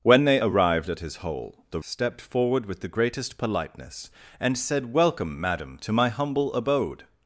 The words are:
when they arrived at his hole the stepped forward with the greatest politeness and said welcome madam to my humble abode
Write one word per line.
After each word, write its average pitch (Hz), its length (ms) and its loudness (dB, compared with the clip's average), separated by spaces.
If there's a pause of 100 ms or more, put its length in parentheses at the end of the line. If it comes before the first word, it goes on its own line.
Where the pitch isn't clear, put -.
when 127 220 8
they 139 160 4
arrived 90 500 4
at 82 120 -4
his 78 160 -8
hole 69 540 -8
the 82 140 -6
stepped 120 360 -6
forward 123 460 0
with 92 140 -8
the 98 80 -8
greatest 117 500 -2
politeness 87 720 -6 (300)
and 127 180 0
said 131 340 -4
welcome 113 480 0
madam 78 420 -4
to 107 100 -4
my 120 160 4
humble 139 440 -2
abode 120 520 -2 (220)